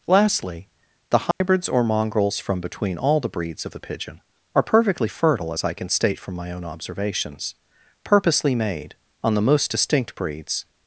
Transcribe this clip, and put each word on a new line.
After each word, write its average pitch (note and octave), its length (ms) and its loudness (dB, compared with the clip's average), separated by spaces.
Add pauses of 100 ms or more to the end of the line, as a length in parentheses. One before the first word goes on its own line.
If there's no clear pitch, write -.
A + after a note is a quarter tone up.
Lastly, E3+ 600 2 (400)
the A#2+ 100 4
hybrids F#3 500 0
or B2+ 140 2
mongrels A2 560 0
from F#2 220 -2
between F2+ 360 -4
all D3 220 2
the A2+ 100 -4
breeds E2 360 -6
of F#2+ 80 -8
the - 80 -12
pigeon - 420 -10 (340)
are C#3+ 60 6
perfectly A3 460 2
fertile, G2 460 0
as D#2 120 -4
I F2 100 0
can F2+ 160 -8
state - 300 0
from F#2 160 -8
my F2 160 -6
own F2 120 -6
observations, E2+ 920 -6 (480)
purposely D#3+ 500 4
made, G2 420 -2 (280)
on A2+ 100 4
the G#2 80 4
most C3+ 300 2
distinct - 440 0
breeds. D#2 520 -6 (200)